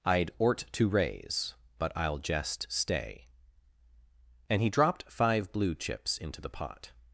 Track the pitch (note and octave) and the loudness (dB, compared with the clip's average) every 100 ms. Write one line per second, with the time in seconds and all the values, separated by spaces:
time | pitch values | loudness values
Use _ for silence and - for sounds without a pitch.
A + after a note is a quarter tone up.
0 | - F2+ E2+ - A2+ B2 - - A2 G2+ | 4 2 2 2 2 2 -6 0 4 4
1 | D2+ G1+ G1+ - - - - _ D#2+ - | 2 -2 -8 -6 -6 -10 -20 _ -4 0
2 | D#2+ D2 D#2 D#2 D2 - - - - D#2+ | -2 -2 0 -2 -2 -8 -6 -4 -2 -2
3 | G#1+ - - - - _ - _ - - | -4 -12 -20 -20 -20 _ -20 _ -20 -20
4 | - - - - _ G#2 A2+ C#3 D#3 - | -20 -20 -20 -20 _ 2 2 4 2 2
5 | - - A#2 A2 F#2 G#2+ G2 D#2 - A1 | -12 0 2 2 0 0 0 0 -6 -6
6 | - - D#2 - - - D2 - - - | -6 -6 -6 -8 -10 -8 -10 -10 -20 -20
7 | - | -20